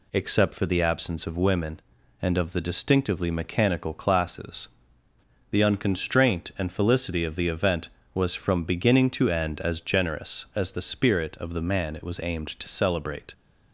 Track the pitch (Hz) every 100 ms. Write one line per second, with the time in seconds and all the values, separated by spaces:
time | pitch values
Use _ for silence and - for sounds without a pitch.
0 | _ 101 - - 95 - 90 87 85 82
1 | - 82 - 82 95 90 80 80 _ _
2 | _ _ 92 90 85 90 85 - - 139
3 | 135 87 85 82 80 - 104 85 80 80
4 | - 92 87 - - - - _ _ _
5 | _ _ _ _ _ 104 104 101 101 95
6 | - 131 131 90 - - 90 - 104 127
7 | - 85 82 80 85 80 98 85 - _
8 | _ 95 90 - - 90 82 90 120 131
9 | 131 - 117 85 80 76 85 82 - 95
10 | 87 76 - - - 107 92 - - -
11 | 131 92 78 - 85 85 85 98 78 80
12 | 87 87 87 82 78 - - - 98 85
13 | 73 65 - - _ _ _